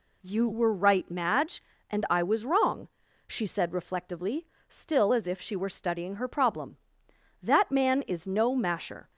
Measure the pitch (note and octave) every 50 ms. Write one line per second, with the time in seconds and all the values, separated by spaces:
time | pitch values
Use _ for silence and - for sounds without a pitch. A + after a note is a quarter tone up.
0 | _ _ _ _ - F#3 G3 A3 A#3+ A#3 A3 A3 A#3 A3 G#3+ F3+ F#3 G3+ G3+ F#3+
1 | - - E3+ F3+ E3+ E3+ G3 B3+ D#4 D#4+ - - _ _ _ _ _ _ - G#3
2 | - - E3+ F3 F3 F3+ G#3+ A3+ G#3 B3+ E4 G#4 - F#3+ D#3 - - - _ _
3 | _ _ _ _ _ - - - A3+ F#3 - G3+ F3+ E3+ F3 F3+ - - F#3+ F3
4 | - - F3+ D#3+ F3+ G3 C4 D#4+ E4+ _ _ _ _ _ - - - - D#4+ C4+
5 | G#3 G3+ B3+ A#3 F3+ F3+ F3 - - - G#3+ F#3 F#3+ G3 - - - F3+ F3 E3+
6 | E3+ F#3 G3 G3 B3 B3+ - D4 C4+ A#3 - D#3+ C#3 A2 - _ _ _ _ _
7 | _ _ _ _ _ _ _ _ - F#3+ C4 F4 A4 - C4+ C4+ C4 C4 C4 C#4
8 | - - F#3 E3 - F#3+ F#3+ G#3 A3+ B3 C4+ C4 G#3 F3 F3 E3+ - - G2+ F2
9 | - _ _